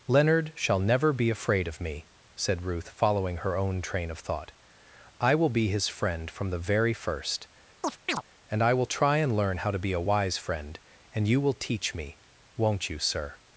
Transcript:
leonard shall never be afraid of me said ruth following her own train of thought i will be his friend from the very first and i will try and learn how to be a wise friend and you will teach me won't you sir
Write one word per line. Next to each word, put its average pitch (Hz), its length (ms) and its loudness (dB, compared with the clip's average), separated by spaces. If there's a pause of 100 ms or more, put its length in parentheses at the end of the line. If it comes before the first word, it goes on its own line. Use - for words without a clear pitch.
leonard 156 480 4
shall 98 240 2
never 127 340 4
be 120 160 2
afraid 101 380 0
of 82 120 -8
me 78 280 -6 (280)
said 87 280 -2
ruth 87 260 -4
following 98 480 0
her 90 180 -2
own 95 260 0
train 85 280 -4
of 82 100 -8
thought 78 320 -6 (680)
i 127 160 4
will 160 140 2
be 113 180 2
his 98 200 0
friend 85 420 -4
from 98 200 -6
the 87 100 -2
very 104 340 2
first - 540 -6 (1040)
and 107 120 0
i 120 120 4
will 127 120 2
try 147 320 2
and 139 180 2
learn 98 220 0
how 101 140 -2
to 95 80 -2
be 98 120 -2
a 87 160 0
wise 101 300 2
friend 78 420 -6 (360)
and 107 120 2
you 127 140 4
will 139 140 2
teach - 400 -4
me 76 240 -10 (380)
won't 107 340 0
you 78 80 -6
sir 76 400 -4 (180)